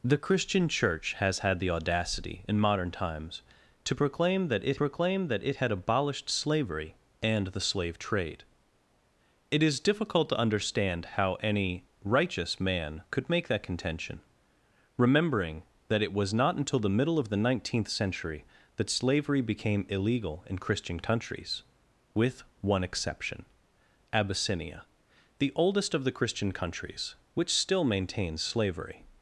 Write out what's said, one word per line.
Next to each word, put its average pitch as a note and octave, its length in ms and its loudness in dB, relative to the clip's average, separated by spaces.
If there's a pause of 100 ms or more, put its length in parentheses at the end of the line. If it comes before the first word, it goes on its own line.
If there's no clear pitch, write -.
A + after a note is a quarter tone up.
The C3 140 4
Christian F#3 500 2
Church F2 520 0
has F#2+ 200 2
had F#2+ 200 2
the F#2 100 0
audacity, E2+ 800 -2
in G#2 120 2
modern G2+ 300 2
times, D#2+ 540 -6 (400)
to - 100 -2
proclaim E3+ 540 0
that A2 160 0
it C#3 140 0
proclaim F3+ 540 0
that A#2 160 0
it C#3 140 -2
had B2 160 0
abolished A#2+ 580 0
slavery F#2+ 680 -2 (260)
and G#2+ 260 2
the F#2 120 -6
slave F2 380 -2
trade. - 480 -4 (1040)
It D3+ 100 4
is D3+ 200 4
difficult G3+ 480 2
to A#2+ 80 0
understand G#2 840 0
how F#2+ 220 2
any G2+ 440 0 (160)
"righteous" G#2 600 0
man E2 480 -2
could - 180 -4
make E3+ 200 0
that A2 160 0
contention - 580 -6 (760)
remembering A#2+ 680 4 (260)
that G#2+ 120 4
it G2 120 0
was G2+ 200 2
not C#3+ 220 2
until C#3+ 240 0
the G2+ 180 2
middle D#3+ 220 2
of A2+ 120 -2
the G#2 60 0
nineteenth A2+ 520 0
century E2+ 560 -4 (320)
that A2 140 -2
slavery C#3+ 520 2
became G#2 480 0
illegal G2 560 0
in F#2+ 140 -4
Christian F2 400 -4
countries, - 640 -4 (500)
with A#2+ 300 2 (160)
one G2 240 2
exception, - 640 -6 (680)
Abyssinia, F#2+ 720 -2 (540)
the C#3 160 2
oldest F#3+ 400 2
of C3+ 80 -2
the B2+ 80 2
Christian G#2+ 400 0
countries, - 640 -8 (180)
which E3+ 180 0
still F#3+ 320 2
maintains F#2 600 0
slavery. - 640 -2 (140)